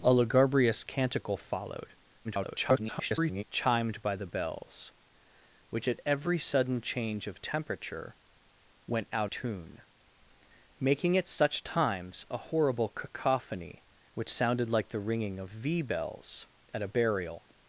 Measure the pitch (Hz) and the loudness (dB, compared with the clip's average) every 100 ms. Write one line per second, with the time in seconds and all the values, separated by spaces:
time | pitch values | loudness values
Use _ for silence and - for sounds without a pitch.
0 | 123 127 117 127 135 139 120 110 - - | 8 6 6 6 6 6 4 4 -2 0
1 | 127 - - 98 - 95 101 - - - | 0 0 -2 -4 -2 -6 -4 -8 -10 -18
2 | - - 110 101 98 - - - 110 - | -20 -10 -4 -4 -4 -4 2 2 2 -4
3 | - 110 165 95 104 - 131 117 117 101 | -2 0 2 0 -4 0 2 2 0 -2
4 | 107 98 92 95 82 50 - - - - | -4 -2 -4 -2 -2 -4 -10 -12 -14 -16
5 | - - - - - - - 113 123 117 | -20 -20 -20 -20 -20 -20 -6 -2 -2 -2
6 | 147 143 160 175 - 135 127 127 - 127 | 0 0 0 0 2 2 2 0 -2 -2
7 | 113 107 104 92 - 156 151 95 - 82 | -2 -4 -6 -8 -4 -4 -4 -6 -6 -10
8 | - - - - - - - - - 117 | -10 -16 -20 -20 -20 -20 -20 -20 -2 -2
9 | 104 113 104 - 123 98 80 76 - - | 0 -2 0 -2 -4 -6 -8 -16 -20 -20
10 | - - - - - - - - 135 143 | -20 -20 -20 -20 -20 -20 -20 -2 0 2
11 | 175 185 - - 147 - - 170 131 95 | 2 2 2 2 2 2 -2 2 2 0
12 | 90 - - 123 - 160 147 120 110 - | -4 -8 -6 -8 -2 2 2 2 -2 -2
13 | - - 131 131 - 95 82 - - - | -10 -2 0 0 -2 -8 -8 -14 -20 -20
14 | - - 113 - 120 123 117 113 104 110 | -12 -6 -2 2 2 2 2 2 0 -4
15 | 101 113 104 95 92 110 131 170 127 87 | -2 -2 -2 -4 -8 -6 -2 -2 0 -2
16 | 76 - - - - - - 110 98 120 | -2 -6 -8 -8 -8 -18 -10 -6 -2 2
17 | 117 101 85 82 - - | 4 2 -2 -8 -14 -20